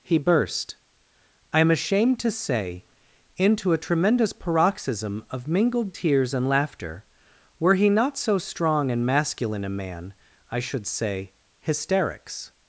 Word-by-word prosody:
He 165 - +2
burst 160 +1 +1 0.8
I 155 - +5
am 160 +1 +6
ashamed 200 - +2
to 235 - 0
say 105 - -4 0.5
into 195 -2 +3
a - - +3
tremendous 190 +8 +2
paroxysm 130 - -1
of 130 +1 -8
mingled 215 +3 0
tears 140 -7 +1
and 130 0 0
laughter: 135 - -2 0.5
were 185 +4 +5
he 205 +2 +4
not 240 +7 +2
so 210 -4 +1
strong 155 -6 0
and 120 0 -1
masculine 130 -7 0
a 95 - -5
man, 95 -1 -8 0.4
I 120 - -2
should 125 -4 -5
say, 95 -3 -4 0.3
"hysterics." 155 +4 -2
155 Hz, 135 wpm, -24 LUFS, 120-190 Hz, 0.8 s, am